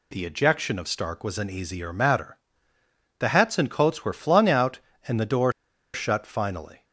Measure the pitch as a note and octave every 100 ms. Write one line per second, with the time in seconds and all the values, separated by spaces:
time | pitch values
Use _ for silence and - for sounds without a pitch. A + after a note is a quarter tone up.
0 | _ G2 E2+ D#2+ C#3+ D#3 - G2 E2 -
1 | E2+ E2+ G#2+ F2+ G2+ F#2+ F2 F#2 E2+ F2
2 | C3+ C3 - - _ _ _ _ _ _
3 | _ _ A#2 E3 A3 - C3 - D3+ D#3
4 | G#2 - D3 F#3 G#3+ C3+ B2+ - _ _
5 | - A#2 G#2+ B2+ B2+ - _ _ _ -
6 | - G#2+ - - G2+ F2+ D2+ - _